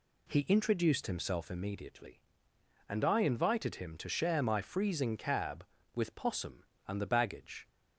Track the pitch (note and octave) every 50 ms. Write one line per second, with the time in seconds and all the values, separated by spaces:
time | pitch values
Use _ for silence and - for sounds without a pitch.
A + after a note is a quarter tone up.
0 | _ _ _ _ _ - - D3 C#3 - F#3+ G#3+ - - G#3 F3 F3 E3 C#3 -
1 | - - F#2 E2+ - - F#2 F2 E2 - F#2 F2 F#2 G#2 G2+ E2 D2+ C2+ _ -
2 | - C2 A#1+ _ _ _ _ _ _ _ _ _ _ _ _ _ _ - G#2+ G#2+
3 | B2 D#3+ G3 A#3 G#3 D3 B2 A#2 D#3+ G3 A#3+ A3 - - - - F#2 E2 D#2+ E2
4 | - E2 - - D#3+ F3 E3 D3+ C3 A2+ A2 G2+ F#2+ - - F3+ G#3 G#3 F3+ C#3
5 | C#3+ A#2 A2+ - - C#3+ C#3+ A2 E2+ D2+ D2 E2 - _ _ _ _ _ _ A#2+
6 | A2+ - _ - - A#3+ - - - D#2+ B1+ - - _ _ _ _ - G2+ G2+
7 | G2+ F#2+ A#2+ A#2 A#2+ G2+ - C#2 - - - - - _ _ _ _ _ _